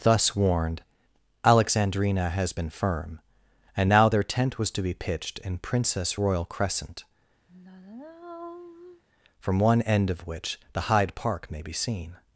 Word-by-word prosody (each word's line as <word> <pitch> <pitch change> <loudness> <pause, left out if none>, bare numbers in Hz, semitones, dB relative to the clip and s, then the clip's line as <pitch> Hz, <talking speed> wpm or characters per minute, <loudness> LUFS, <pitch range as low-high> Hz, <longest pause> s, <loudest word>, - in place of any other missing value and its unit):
Thus 115 -3 +5
warned, 85 -5 0 0.6
Alexandrina 100 -5 +4
has 90 0 -2
been 80 -2 -6
firm, 80 -2 -4 0.6
and 95 0 +2
now 105 +2 +8
their 110 -2 +2
tent 125 +5 -2
was 110 -3 0
to 100 - -4
be 90 -1 -2
pitched 90 - -6
in 90 -2 -7
Princess 100 -3 -1
Royal 95 -4 0
Crescent, 95 +1 -4 2.3
from 95 -1 -1
one 115 +3 +5
end 105 -3 +2
of 85 -1 -6
which 80 0 -6
the - - -3
Hyde - - +3
Park - - -5
may 75 -1 -10
be 80 - -12
seen. 85 -3 -4
95 Hz, 140 wpm, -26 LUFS, 85-105 Hz, 2.3 s, now